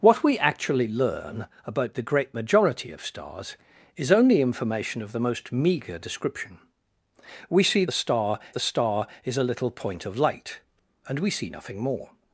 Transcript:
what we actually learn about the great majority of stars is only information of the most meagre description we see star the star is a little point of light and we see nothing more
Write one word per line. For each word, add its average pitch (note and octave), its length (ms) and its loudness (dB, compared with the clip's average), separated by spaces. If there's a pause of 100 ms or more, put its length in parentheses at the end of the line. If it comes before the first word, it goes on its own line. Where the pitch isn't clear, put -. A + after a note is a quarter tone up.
what A3 220 6
we C#4+ 160 2
actually D3 480 2
learn G#2+ 580 -2 (180)
about A#2 300 -4
the - 80 -6
great C#3 320 0
majority C3 580 2
of D2+ 140 -14
stars D2+ 500 -12 (400)
is C3+ 160 0
only A3 300 6
information A2+ 640 -2
of G#2 80 -10
the A#2 80 -2
most A#2+ 320 -2
meagre C3 480 0
description - 580 -8 (920)
we F3+ 100 6
see G3 300 2
star G#2+ 480 0 (140)
the - 60 -8
star G#2+ 480 -2 (180)
is B2+ 140 -4
a C3+ 60 2
little B2 260 -2
point G2 340 -8
of G2+ 140 -8
light - 400 -4 (480)
and C#3 140 -4
we G3 100 0
see - 200 -6
nothing D2+ 300 -14
more B2+ 300 -6 (240)